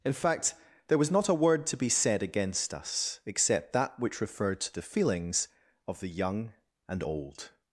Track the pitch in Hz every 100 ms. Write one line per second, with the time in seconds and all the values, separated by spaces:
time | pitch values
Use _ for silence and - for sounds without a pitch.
0 | 135 135 175 156 - - - _ - 151
1 | 151 190 202 165 160 160 147 - 123 -
2 | 123 104 95 101 95 92 - 76 - -
3 | - - - 95 - 107 - 123 135 -
4 | 120 - 110 - 101 95 - - - 214
5 | 170 87 85 90 - _ _ _ - 92
6 | 95 85 95 101 113 _ _ _ - 92
7 | 80 78 69 - - _ _